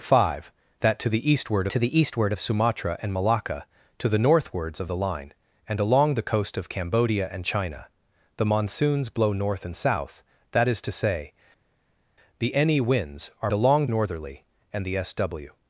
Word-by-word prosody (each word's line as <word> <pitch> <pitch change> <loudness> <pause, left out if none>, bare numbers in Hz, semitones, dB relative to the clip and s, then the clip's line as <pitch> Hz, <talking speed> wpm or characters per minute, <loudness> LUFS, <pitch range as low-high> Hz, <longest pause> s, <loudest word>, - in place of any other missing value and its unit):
Five, - - +3 0.3
That 110 -2 +3
to 120 - 0
the 115 +7 +1
Eastward 105 -9 +1
to 125 - 0
the 120 +7 +2
Eastward 115 -9 +2
of 105 - -2
Sumatra 110 -6 +1
and 100 -3 -4
Malacca, 110 +4 -1 0.3
to 120 - 0
the 105 - +3
Northwards 110 - +2
of 95 - -6
the 90 - -4
Line, 90 -7 -4 0.3
and 110 -1 -3
along 135 +7 +4
the 115 - 0
Coast 105 -2 -2
of - - -6
Cambodia 100 +1 0
and 90 -2 -8
China, 95 -7 -3 0.5
the 110 - +1
Monsoons 115 +6 +1
blow 110 -3 +1
North 100 -2 -3
and 85 - -5
South, - - -1 0.3
that 120 +1 +4
is 120 -4 +2
to - - -3
say, - - 0 1.1
the 120 +3 -2
N 150 +3 +4
E 145 -3 +3
Winds 105 - 0
are 105 - 0
along 135 +7 +4
Northerly, 90 - -3 0.3
and 100 -2 -4
the 95 +1 -2
S 95 - -1
W. - - -5
110 Hz, 180 wpm, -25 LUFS, 95-120 Hz, 1.1 s, along